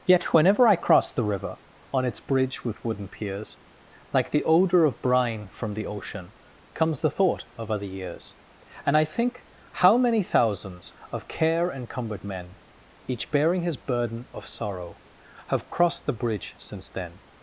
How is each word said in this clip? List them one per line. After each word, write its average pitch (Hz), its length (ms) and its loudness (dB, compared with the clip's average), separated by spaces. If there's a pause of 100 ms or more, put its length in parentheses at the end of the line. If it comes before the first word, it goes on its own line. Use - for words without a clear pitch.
Yet - 280 4
whenever 196 340 6
I 208 80 6
cross - 380 4
the 120 100 0
river 95 360 -2 (340)
On 131 120 0
its 120 140 -2
bridge 131 460 -2
with 110 180 -4
wooden 101 240 -4
piers, 101 500 -6 (540)
Like 131 200 0
the 151 140 2
odor 175 380 4
of 143 180 0
brine 120 480 0
from 104 260 -6
the 104 100 -4
ocean 95 480 -8 (400)
Comes 160 280 0
the 151 100 2
thought 147 380 0 (100)
of 110 120 -8
other 104 180 -2
years. 92 500 -8 (500)
And 147 100 2
I 156 60 6
think - 440 -2 (260)
how 202 240 4
many 233 260 2
thousands 104 680 0 (180)
Of 117 160 -6
care 165 440 0
encumbered 117 520 -6
men, 90 340 -8 (500)
Each - 240 -6
bearing 165 320 2
his 165 140 -2
burden 117 560 -4
of - 140 -8
sorrow, 92 540 -4 (480)
Have - 220 -2
crossed - 360 0
the 139 60 0
bridge 110 460 -4
since - 300 -4
then. 90 300 -8 (240)